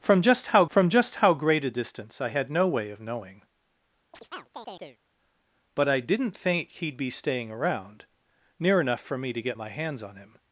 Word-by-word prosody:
From 195 -3 +5
just 250 0 +5
how - - +7
from 180 +1 +4
just 245 +2 +4
how - - +6
great 155 -2 +1
a 130 - -2
distance 115 -2 -6
I - - -1
had 140 0 -3
no 180 +4 +3
way 105 -11 -3
of 105 - -16
knowing. 110 -3 -10 2.3
But 145 0 +2
I 135 -2 +2
didn't 195 - -1
think 175 -3 -1
he'd 155 -6 -7
be 135 -2 -4
staying 120 -2 -3
around, 110 - -5 0.6
near 185 +1 +4
enough 120 -4 -1
for 135 - -7
me 130 -1 -5
to 120 -1 -6
get 125 -2 -5
my 110 -1 -10
hands 150 0 -6
on 100 -1 -14
him. 100 +4 -22
135 Hz, 190 wpm, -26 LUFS, 110-170 Hz, 2.3 s, how